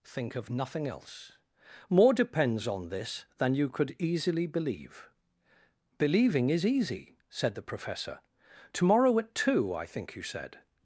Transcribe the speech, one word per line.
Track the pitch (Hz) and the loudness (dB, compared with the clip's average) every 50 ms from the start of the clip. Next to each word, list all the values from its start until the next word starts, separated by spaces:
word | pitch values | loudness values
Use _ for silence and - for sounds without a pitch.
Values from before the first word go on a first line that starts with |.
| _ | _
Think | - - 135 120 113 - | -10 -8 -8 -8 -6 -6
of | 127 110 - | -8 -6 -6
nothing | 117 123 135 - - 160 151 | -4 -4 -4 -4 -4 -6 -6
else. | 131 87 65 - - - - - - - _ _ _ _ _ _ - - - - _ | -4 -6 -10 -14 -18 -20 -20 -20 -20 -20 _ _ _ _ _ _ -20 -20 -20 -4 _
More | 180 180 208 254 262 | 6 8 8 8 6
depends | 233 240 - - 156 147 123 113 107 98 | 4 0 0 2 2 2 2 2 0 -2
on | 117 101 95 90 82 | -4 -4 -4 -6 -6
this | 92 95 113 - - - - _ _ | -6 -8 -6 -8 -10 -12 -14 _ _
than | _ 131 127 131 | _ 0 2 2
you | 139 147 131 | 0 0 -2
could | - - 147 123 - - | 0 -2 -2 -2 -2 -4
easily | 175 165 175 160 - 180 165 165 175 | -2 -2 -2 0 -2 -2 -2 -2 -4
believe." | 165 - 170 160 143 101 80 71 62 - - - - _ _ _ _ _ _ _ _ _ _ _ _ _ _ _ _ _ | -2 -4 -4 -2 -2 -6 -6 -10 -18 -20 -20 -20 -20 _ _ _ _ _ _ _ _ _ _ _ _ _ _ _ _ _
"Believing | _ 151 143 156 214 247 247 165 135 120 127 | _ 0 2 4 4 4 4 2 2 2 2
is | 160 170 160 | 2 2 0
easy," | 220 269 269 214 - 107 - - - _ _ _ _ | 0 0 0 -2 -2 -4 -8 -10 -16 _ _ _ _
said | - - - 120 101 | -6 -2 -2 -2 -2
the | 110 | -4
Professor. | - - - - - - 92 - - - - - _ _ _ _ _ _ - - - - - | -10 -10 -10 -8 -8 -8 -8 -8 -8 -12 -12 -14 _ _ _ _ _ _ -20 -20 -20 -12 -2
"Tomorrow | - 180 180 208 233 262 254 233 220 | 2 4 6 6 6 6 4 4 2
at | 220 - _ | -2 -2 _
two, | - - 269 277 180 107 92 90 | -2 0 2 2 2 0 0 -4
I | 80 85 | -6 -8
think | - - - 90 - - | -8 -8 -10 -10 -8 -12
you | 101 87 | -12 -12
said?" | - - 87 69 67 - - _ _ _ _ _ | -10 -10 -10 -10 -12 -16 -20 _ _ _ _ _